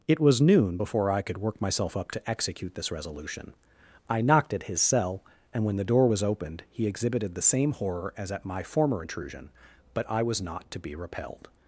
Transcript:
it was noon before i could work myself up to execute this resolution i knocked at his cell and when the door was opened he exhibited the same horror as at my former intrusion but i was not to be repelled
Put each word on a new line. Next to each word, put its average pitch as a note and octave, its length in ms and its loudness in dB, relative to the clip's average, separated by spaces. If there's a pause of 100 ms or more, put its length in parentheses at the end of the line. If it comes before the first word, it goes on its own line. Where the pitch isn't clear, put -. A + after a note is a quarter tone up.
it D#3 120 4
was C#3+ 220 6
noon C#3+ 360 6
before G2+ 360 0
i G2 100 2
could F#2 160 -6
work G#2 240 -4
myself G2 360 -2
up F#2 140 -6
to - 180 -8
execute F#2 460 -6
this - 160 -6
resolution D2+ 640 -10 (560)
i A2+ 120 0
knocked C#3+ 320 4
at G2 100 -4
his F2 180 -4
cell F#2+ 420 0 (300)
and A2 120 0
when G2+ 120 0
the G2 60 0
door A#2+ 240 6
was G#2 180 2
opened F2 480 -4
he A2 160 -2
exhibited G#2+ 480 -2
the F#2 80 -4
same C#3 300 2
horror F2+ 440 -6
as G2 140 -8
at G2 140 -6
my F#2 180 -6
former C#3 400 0
intrusion C#2 500 -10 (440)
but - 160 -4
i A2 120 0
was A2+ 200 -2
not E2 300 -8
to - 80 -10
be D#2 160 -10
repelled - 520 -10 (200)